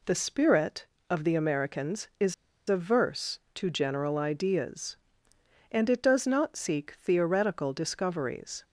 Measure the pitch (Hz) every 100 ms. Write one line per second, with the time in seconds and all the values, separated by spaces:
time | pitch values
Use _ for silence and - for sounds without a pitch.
0 | - 269 - - 311 170 151 - - _
1 | _ 175 156 165 156 139 139 - 143 214
2 | - _ 190 - _ _ - 190 175 240
3 | 202 - - - _ - 185 143 139 139
4 | 147 147 147 147 190 185 127 - - -
5 | _ _ _ _ _ _ _ 226 226 247
6 | 262 262 254 269 302 - - 151 - -
7 | - 175 170 190 214 - 139 139 160 -
8 | 185 165 127 - - - _